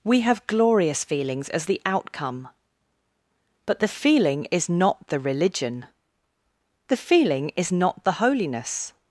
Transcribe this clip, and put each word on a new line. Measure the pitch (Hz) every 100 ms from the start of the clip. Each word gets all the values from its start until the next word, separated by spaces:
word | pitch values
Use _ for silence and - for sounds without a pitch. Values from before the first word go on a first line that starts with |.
We | 208 247
have | 233 240 -
glorious | 220 226 220 165 139
feelings | - 147 135 131 143
as | 165
the | 156 196
outcome; | 190 190 - - 135 127 131 _ _ _ _ _ _ _ _ _ _ _
but | - 202
the | 208
feeling | - 285 302 160 143 -
is | 175 -
not | 175 185 - -
the | 147
religion | 135 139 185 - 123 123 - _ _ _ _ _ _ _ _ _ -
the | 262
feeling | - 349 240 135 147
is | - 175
not | 180 180 -
the | 190 180
holiness. | 240 277 165 117 - - - _ _